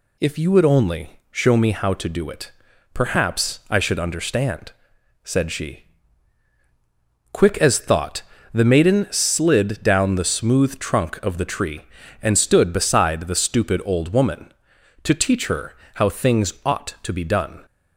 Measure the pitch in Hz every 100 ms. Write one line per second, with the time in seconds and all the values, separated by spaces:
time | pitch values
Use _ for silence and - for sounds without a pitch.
0 | _ _ 147 151 170 190 156 139 98 82
1 | 78 - _ - 127 117 113 107 98 92
2 | 90 85 73 69 - _ _ _ _ -
3 | 127 185 95 - - - _ 104 - 87
4 | 87 85 - 113 135 82 - _ _ _
5 | _ _ - 92 80 - 76 - _ _
6 | _ _ _ _ _ _ _ _ _ _
7 | _ _ _ - 202 - 147 - - 92
8 | 71 - - - _ 110 117 131 170 202
9 | 196 - - - 165 120 101 104 107 95
10 | 98 92 85 - 113 131 135 - - 117
11 | 82 - 101 87 90 - 87 76 - -
12 | - - 110 104 - 190 95 87 - 117
13 | 85 80 87 87 - 120 110 90 101 90
14 | 82 113 127 78 - _ _ _ _ _
15 | - 151 - 247 - 76 - - - -
16 | 101 - 131 117 98 - 139 131 - -
17 | - 90 85 101 65 - - _ _